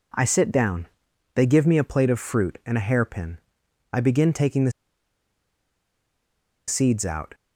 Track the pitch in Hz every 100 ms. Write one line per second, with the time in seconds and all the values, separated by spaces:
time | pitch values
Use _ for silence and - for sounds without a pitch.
0 | _ - 127 - - 131 110 87 85 _
1 | _ _ _ - 127 151 151 160 135 143
2 | 127 120 - 117 90 - - 117 101 127
3 | 113 - 82 85 _ _ _ _ _ 123
4 | 127 127 160 151 143 139 131 - _ _
5 | _ _ _ _ _ _ _ _ _ _
6 | _ _ _ _ _ _ - - 131 113
7 | 92 78 - - _